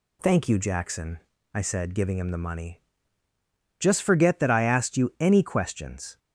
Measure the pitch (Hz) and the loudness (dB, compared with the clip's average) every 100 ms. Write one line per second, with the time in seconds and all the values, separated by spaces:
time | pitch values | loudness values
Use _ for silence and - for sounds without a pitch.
0 | _ _ 185 180 - 104 98 90 - - | _ _ 2 2 2 0 0 -4 -6 -8
1 | 80 82 _ _ _ 107 95 95 87 95 | -10 -12 _ _ _ -6 -4 -4 -4 -2
2 | 95 92 90 85 85 82 85 85 _ _ | -2 -2 -4 -4 -6 -8 -10 -16 _ _
3 | _ _ _ _ _ _ _ _ 175 202 | _ _ _ _ _ _ _ _ 0 0
4 | - 170 170 - 135 113 113 127 - 131 | 2 4 4 4 2 2 2 0 0 0
5 | 127 _ 170 202 185 113 87 - 69 64 | -2 _ 4 4 4 -2 -4 -8 -14 -14
6 | - - _ | -18 -20 _